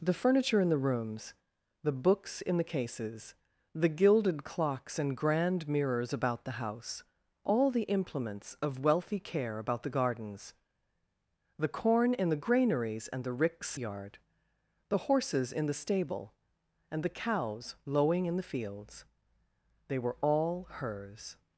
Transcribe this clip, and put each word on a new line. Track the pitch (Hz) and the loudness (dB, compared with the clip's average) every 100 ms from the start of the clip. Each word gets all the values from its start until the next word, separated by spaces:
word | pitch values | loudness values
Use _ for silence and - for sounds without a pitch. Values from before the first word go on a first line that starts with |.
The | 160 | 0
furniture | 175 254 269 254 214 | 2 4 4 4 2
in | 180 | 4
the | 151 | 4
rooms, | 135 123 113 110 - - _ _ _ _ | 2 0 -2 -8 -12 -20 _ _ _ _
the | 151 | -4
books | 131 170 196 - - | 2 2 2 -2 -8
in | - 175 | 0 0
the | |
cases, | 165 147 117 - 110 113 - - _ _ _ | 0 -2 -4 -4 -6 -8 -16 -20 _ _ _
the | 160 165 | 0 0
gilded | 151 196 220 202 151 | 4 6 6 4 -2
clocks | - - 156 131 - - | -6 -2 0 -2 -6 -2
and | 143 | -2
grand | 127 151 156 175 185 147 | 2 2 2 2 0 0
mirrors | 147 139 120 123 | 0 2 0 -2
about | 135 123 117 | 0 0 -2
the | - 117 | -6 -6
house, | 113 113 - - - _ _ _ | -6 -6 -10 -14 -16 _ _ _
all | - 220 277 | 0 4 4
the | 240 | 2
implements | - 196 185 143 113 101 - - | 0 0 0 -4 -4 -6 -12 -6
of | 147 131 | -6 0
wealthy | 147 165 - 202 | 2 2 0 -6
care | - 160 120 110 | -4 -4 -2 -4
about | 110 120 | -2 -2
the | 143 | -2
gardens, | 135 127 117 107 101 - _ _ _ _ _ _ _ _ _ _ - | 0 0 0 -8 -10 -16 _ _ _ _ _ _ _ _ _ _ -4
the | 151 | -4
corn | - 220 226 240 | 0 4 4 4
in | 247 175 | 2 2
the | 151 | 0
granaries | 220 247 254 139 113 110 - | 2 4 4 2 0 -4 -6
and | 131 | -6
the | 123 | -4
ricks | 123 165 170 - | 0 0 0 -10
yard, | 139 117 101 98 - _ _ _ _ _ _ _ | -6 -6 -8 -12 -16 _ _ _ _ _ _ _
the | 190 - | -2 2
horses | 269 - 139 123 | 2 2 -2 0
in | - | -2
the | 151 143 | -2 -2
stable, | - 196 151 98 - _ _ _ _ _ _ | -2 -2 0 -6 -8 _ _ _ _ _ _
and | 160 | -4
the | 156 - | -4 -4
cows | 226 208 117 110 - - - | -2 -2 -2 -6 -10 -14 -2
lowing | 143 147 175 180 | 2 4 2 0
in | 180 | -4
the | - | -4
fields, | 131 104 101 107 - - _ _ _ _ _ _ _ _ | -6 -6 -8 -14 -18 -20 _ _ _ _ _ _ _ _
they | 135 | -2
were | 120 - | -2 0
all | 147 151 165 180 | 2 4 2 -2
hers. | 185 - 123 101 101 104 - - _ | -8 -8 -6 -6 -10 -14 -18 -18 _